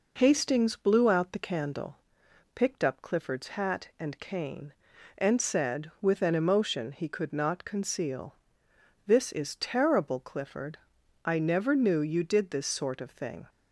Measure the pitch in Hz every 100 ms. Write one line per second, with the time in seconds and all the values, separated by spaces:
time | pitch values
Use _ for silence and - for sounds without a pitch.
0 | _ - 254 285 - 254 226 - 202 220
1 | 233 180 180 196 - 170 147 139 - -
2 | _ _ _ _ _ - 262 _ 147 -
3 | - 170 - 131 - - 196 180 - _
4 | 156 139 - 190 143 135 147 _ _ -
5 | - - 196 240 - 180 131 135 156 _
6 | 196 196 175 165 165 208 214 139 117 143
7 | 156 - 160 147 151 180 - 202 196 -
8 | 156 131 - _ _ _ _ _ _ _
9 | - 240 - - 147 - - 247 302 262
10 | 147 127 - - 139 143 143 160 _ _
11 | _ _ - 165 160 175 233 285 220 160
12 | 151 170 170 208 185 143 - - 139 131
13 | 127 - 123 - - _ _